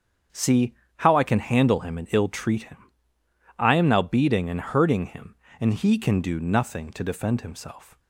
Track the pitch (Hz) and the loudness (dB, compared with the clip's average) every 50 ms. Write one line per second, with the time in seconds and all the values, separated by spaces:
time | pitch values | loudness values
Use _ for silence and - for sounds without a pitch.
0 | _ _ _ _ _ _ _ - - - 127 123 123 117 _ _ _ _ _ - | _ _ _ _ _ _ _ -6 0 2 2 2 2 0 _ _ _ _ _ 0
1 | - 165 160 151 131 - 120 104 - - 120 123 135 123 107 80 - 87 82 85 | 2 4 4 4 2 2 0 -2 0 0 2 2 4 4 2 0 -2 -8 -8 -10
2 | 82 - - 107 104 101 - - - 113 110 113 - - - - - _ _ _ | -6 0 0 0 0 0 -4 -6 -2 -2 -2 -2 -4 -12 -20 -20 -20 _ _ _
3 | _ _ _ _ _ _ _ _ _ _ _ - - 117 135 170 175 151 113 98 | _ _ _ _ _ _ _ _ _ _ _ 0 2 2 4 4 4 4 4 2
4 | 90 87 - 120 147 156 120 95 87 85 85 87 - - - 135 165 170 127 95 | 2 2 0 0 2 2 2 0 0 -2 -4 -6 -6 -2 0 2 2 2 2 -2
5 | 85 - - - - - - _ _ _ - - 117 113 107 - - 202 226 220 | -2 -6 -10 -18 -18 -18 -20 _ _ _ -10 0 0 0 0 2 2 2 2 2
6 | - 120 104 95 85 90 85 82 82 85 95 117 123 - - 82 78 78 - - | 2 0 0 2 0 -2 -4 -2 -2 0 0 0 0 -2 -8 -12 -12 -12 -10 -8
7 | 98 92 87 - - 107 120 113 - 90 82 - - - - - - - _ _ | -6 -6 -6 -4 -2 -2 -2 -2 -4 -10 -14 -14 -16 -18 -18 -20 -20 -20 _ _
8 | _ | _